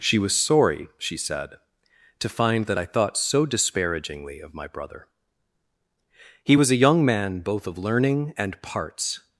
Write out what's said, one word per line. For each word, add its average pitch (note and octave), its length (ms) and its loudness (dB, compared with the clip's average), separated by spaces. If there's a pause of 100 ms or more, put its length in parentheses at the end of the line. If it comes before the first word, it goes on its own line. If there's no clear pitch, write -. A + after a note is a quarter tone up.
She - 160 0
was G2 180 0
sorry, F2 520 2 (100)
she - 180 -8
said, D2 420 -8 (600)
to - 100 -6
find A2+ 380 0
that G2 140 -2
I F2+ 80 -4
thought - 320 0
so C#3+ 280 0
disparagingly D#2 920 -4
of D2+ 160 -18
my D2 140 -12
brother. - 400 -14 (1400)
He C#3+ 100 6
was C#3+ 160 6
a C3 60 4
young C#3+ 280 6
man G2+ 360 0
both G2 260 -4
of F2 140 -8
learning C3+ 580 0
and G2 240 -6
parts. - 600 -8 (180)